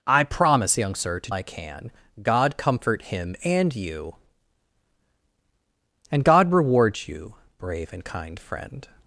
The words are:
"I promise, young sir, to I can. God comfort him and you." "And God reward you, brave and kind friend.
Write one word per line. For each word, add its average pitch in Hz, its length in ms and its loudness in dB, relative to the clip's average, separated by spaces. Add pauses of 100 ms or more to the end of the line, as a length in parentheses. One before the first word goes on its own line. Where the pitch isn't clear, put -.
"I 139 160 6
promise, 143 540 2
young 98 180 -2
sir, 87 240 -6
to - 120 -10
I 95 120 -4
can. 78 500 -14 (300)
God 120 360 0
comfort 117 460 -2
him 90 400 -8
and 175 320 0
you." 80 400 -8 (1900)
"And 143 140 0
God 175 280 6
reward 123 560 4
you, 80 280 -14 (220)
brave 82 340 -8
and 87 120 -12
kind 82 360 -10
friend. - 480 -12 (180)